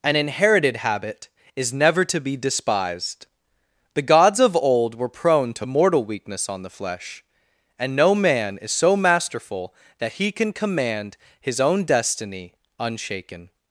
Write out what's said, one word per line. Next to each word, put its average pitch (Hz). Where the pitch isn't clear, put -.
An 147
inherited 147
habit 107
is 127
never 156
to 170
be 135
despised. 101
The 151
gods 165
of 233
old 120
were 120
prone 143
to -
mortal 147
weakness 101
on 95
the 92
flesh, -
and 131
no 170
man 123
is 107
so 180
masterful 165
that 117
he 202
can 214
command 120
his 123
own 175
destiny 107
unshaken. 98